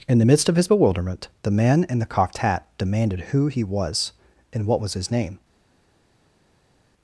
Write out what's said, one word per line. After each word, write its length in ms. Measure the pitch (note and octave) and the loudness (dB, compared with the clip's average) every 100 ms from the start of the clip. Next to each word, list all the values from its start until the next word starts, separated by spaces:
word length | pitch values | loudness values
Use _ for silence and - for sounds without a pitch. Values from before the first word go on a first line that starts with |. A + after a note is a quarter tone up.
| - | 2
In 100 | A#2+ | 4
the 80 | |
midst 240 | A2+ D3 - | 6 4 4
of 80 | E3+ | 2
his 140 | F3+ | 2
bewilderment, 600 | G#3 B2+ F2+ F2+ F2+ - _ | 4 4 2 -4 -8 -12 _
the 80 | A2 | -2
man 340 | G#2 A#2+ D3 - | 2 2 2 0
in 100 | A#2+ | -4
the 60 | |
cocked 340 | A2 - F#2 - | -2 0 -2 0
hat 280 | A2+ F2+ _ - | -2 -2 _ -6
demanded 440 | F#2+ G#2+ A2+ F#2+ - | -2 0 -2 -4 -2
who 160 | C#3 D3 | -2 0
he 160 | B2+ | -2
was, 500 | G2+ G2 E2 - - _ _ _ _ | -4 -4 -4 -6 -8 _ _ _ _
and 140 | A#2 G#2 | -6 -2
what 140 | A#2 | -2
was 120 | G#2 | -4
his 180 | G2 F#2 | -8 -4
name? 280 | A#2+ F2+ F#2+ _ _ _ _ _ _ _ _ _ _ _ _ _ _ _ _ | -4 -4 -10 _ _ _ _ _ _ _ _ _ _ _ _ _ _ _ _